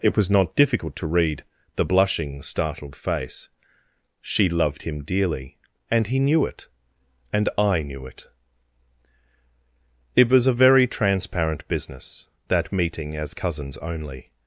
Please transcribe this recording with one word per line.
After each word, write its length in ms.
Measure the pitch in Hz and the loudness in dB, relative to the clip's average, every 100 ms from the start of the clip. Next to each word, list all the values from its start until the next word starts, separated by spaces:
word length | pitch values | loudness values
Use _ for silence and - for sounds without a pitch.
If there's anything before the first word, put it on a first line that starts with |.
It 160 | 107 113 | 2 2
was 120 | 92 | 4
not 260 | 101 92 | 2 2
difficult 400 | - 147 - 78 - | 2 2 2 -4 -6
to 100 | 78 | 0
read 360 | 87 82 73 _ _ _ | 2 0 -2 _ _ _
the 100 | - | -4
blushing, 580 | 80 92 95 - 73 69 | 2 2 2 -2 -6 -8
startled 540 | - - 80 76 71 69 | -6 -4 -4 -4 -12 -8
face. 540 | - 80 65 - - _ _ _ _ _ _ _ | -4 -4 -6 -12 -16 _ _ _ _ _ _ _
She 280 | - - 92 | -6 0 2
loved 340 | 82 78 73 | 2 0 -2
him 200 | 82 76 | -8 -6
dearly, 540 | 73 95 95 71 67 _ _ _ _ | -2 0 0 -2 -8 _ _ _ _
and 160 | 117 107 | -2 0
he 120 | 131 | 0
knew 260 | 139 156 92 | 2 2 0
it, 220 | - - _ _ _ _ _ _ | -6 -20 _ _ _ _ _ _
and 180 | 107 104 - | 0 0 2
I 260 | 104 87 | 2 2
knew 220 | 73 67 65 | -2 -8 -10
it. 200 | - - _ _ _ _ _ _ _ _ _ _ _ _ _ _ _ _ _ _ - | -14 -20 _ _ _ _ _ _ _ _ _ _ _ _ _ _ _ _ _ _ 2
It 140 | 120 | 6
was 180 | 127 127 | 6 4
a 60 | |
very 340 | 120 127 135 127 | 4 6 6 2
transparent 800 | - 104 95 - 92 80 76 - | 0 0 0 -2 -2 -2 -2 -2
business, 600 | 80 - 67 - - - _ _ | -4 -4 -10 -10 -12 -14 _ _
that 240 | 87 - | -2 0
meeting 440 | 98 87 - 76 76 | -2 -2 -2 -6 -4
as 180 | 76 | -6
cousins 460 | - 90 78 69 67 | -4 -4 -4 -8 -6
only. 520 | 82 80 73 65 - _ | -6 -6 -6 -10 -14 _